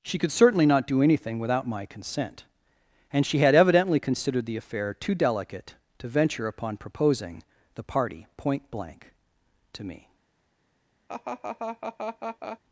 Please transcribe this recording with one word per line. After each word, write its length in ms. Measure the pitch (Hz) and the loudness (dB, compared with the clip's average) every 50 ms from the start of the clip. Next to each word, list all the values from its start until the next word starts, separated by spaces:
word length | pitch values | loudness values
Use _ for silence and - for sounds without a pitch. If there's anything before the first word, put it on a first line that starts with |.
| _ | _
She 140 | - - | -8 -4
could 140 | 170 - 160 | -2 -2 -2
certainly 340 | - - 233 240 214 180 156 | 6 6 6 6 8 6 4
not 220 | 147 143 135 123 | 6 6 4 2
do 140 | - 139 131 | 2 2 4
anything 380 | 139 156 156 135 - 113 113 113 | 6 4 4 2 0 -8 -8 -6
without 280 | 113 113 123 131 - | -2 -2 -2 -2 -2
my 180 | 123 110 101 101 | -4 -6 -8 -8
consent, 600 | - - 110 - - - 147 127 95 - - - _ _ _ _ _ _ _ _ _ _ _ _ _ - | -12 -14 -14 -12 -8 -6 -6 -6 -6 -8 -18 -20 _ _ _ _ _ _ _ _ _ _ _ _ _ -2
and 120 | 139 139 | -2 0
she 140 | - - 139 | 0 2 4
had 140 | 147 139 139 | 4 6 8
evidently 460 | 156 185 185 170 175 185 190 165 139 | 8 6 8 6 4 4 4 0 0
considered 460 | - - 127 - - 143 127 127 117 | 0 -2 -4 -2 -2 -2 -2 -2 -4
the 120 | 117 113 | -4 -8
affair 360 | 110 - - - 104 104 104 101 | -8 -10 -8 -8 -6 -6 -6 -8
too 200 | _ - - 196 | _ -4 -4 0
delicate 640 | 165 165 127 113 101 95 - - 90 _ - - _ _ _ _ _ | 0 0 0 0 -2 -6 -8 -12 -14 _ -18 -20 _ _ _ _ _
to 80 | - | -14
venture 400 | 120 117 147 156 156 - - 113 | -2 0 2 2 2 0 -4 -6
upon 300 | 110 - - 117 110 104 | -8 -6 -6 -8 -8 -8
proposing 680 | - - 104 - - 151 151 139 - 107 85 85 - - _ _ _ _ _ _ | -8 -12 -18 -4 2 2 2 2 2 -4 -12 -14 -16 -18 _ _ _ _ _ _
the 80 | - 107 | -16 -16
party 440 | - - 139 123 107 78 82 95 _ _ | -4 -2 -2 -2 -2 -6 -14 -18 _ _
point 340 | - - 147 139 139 _ _ | -6 -2 -2 -2 -2 _ _
blank 420 | - 107 90 80 78 - - - _ _ _ _ _ _ _ _ _ _ _ _ - | -10 -10 -10 -10 -14 -20 -20 -20 _ _ _ _ _ _ _ _ _ _ _ _ -16
to 100 | - 107 | -12 -12
me. 260 | 92 82 - _ _ _ _ _ _ _ _ _ _ _ _ _ _ _ _ _ _ _ _ _ _ - 233 _ 247 247 - - - 233 _ 233 226 226 _ - 226 226 - 214 220 220 _ - 226 - _ - 208 226 _ _ _ | -12 -12 -14 _ _ _ _ _ _ _ _ _ _ _ _ _ _ _ _ _ _ _ _ _ _ -14 -12 _ -10 -12 -10 -10 -12 -10 _ -10 -10 -10 _ -12 -12 -10 -10 -12 -12 -10 _ -12 -12 -12 _ -14 -14 -14 _ _ _